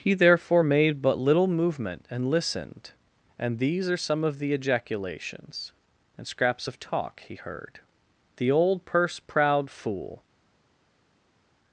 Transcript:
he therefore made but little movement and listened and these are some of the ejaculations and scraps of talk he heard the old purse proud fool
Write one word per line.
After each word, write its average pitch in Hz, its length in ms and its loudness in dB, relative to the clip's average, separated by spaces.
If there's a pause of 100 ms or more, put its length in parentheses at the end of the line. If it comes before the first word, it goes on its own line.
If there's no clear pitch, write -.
he 196 120 2
therefore 175 480 6
made 147 400 4
but 135 180 2
little 156 280 4
movement 156 640 -2
and 127 220 -2
listened - 640 -6 (440)
and 120 220 -4
these 175 300 -2
are 175 80 0
some 156 260 -2
of 143 160 -2
the 143 140 -2
ejaculations 120 1200 -6 (440)
and 113 80 -14
scraps - 440 -2
of 123 100 -12
talk - 480 -8
he - 80 -14
heard - 460 -14 (560)
the 127 160 0
old 180 340 2
purse 175 320 0
proud 143 540 0
fool 95 500 -8 (1500)